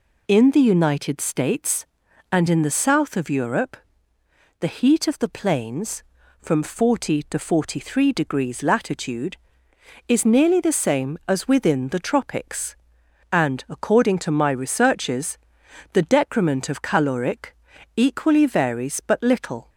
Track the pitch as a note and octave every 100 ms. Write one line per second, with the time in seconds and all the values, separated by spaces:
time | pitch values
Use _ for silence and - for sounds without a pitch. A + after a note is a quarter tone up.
0 | _ _ - G3+ C4 D4 B3+ F3+ D#3+ C#3+
1 | - C#3+ - - C3+ A3+ - - - _
2 | _ _ _ F#3 E3+ E3 D3+ - - C#4+
3 | C#4+ G3 D3+ C#3 A#2+ C#3 B3+ - _ _
4 | _ _ _ _ _ _ E3+ - B3 D#4+
5 | - - A3+ - G3 C#3+ A2+ C3 A3 -
6 | _ _ _ _ - D#3 D3+ - A#3 A#3
7 | - D3+ - D#3 - E3 C#3+ C#3+ - C4
8 | C#4 A#3 D#3 C#3+ B2+ A#2+ D3 A3 - D3
9 | - A#2 D#3 - _ _ _ _ - -
10 | - A#3 A3+ A#3+ E4 F#4 E4 D4 - C#3
11 | C3+ D3+ - F#3+ - C4+ F3 C3+ C3 F3+
12 | - C#4+ - - - - - - _ _
13 | _ _ _ F3+ D3+ C3 - D3 - A3
14 | A#3 F#3 - D3+ D3 B2+ C3 - B3+ -
15 | - B2+ D3+ - _ _ _ - - G3
16 | D#3+ C#4 - A#3 E3+ C3+ - C#3+ - F3+
17 | C#3+ B2+ B2+ A3 - _ _ - - -
18 | C4+ - D#4 D4+ D4 F3+ B2+ A#2 C3 -
19 | - G#3+ A#3+ B3+ - A#2+ -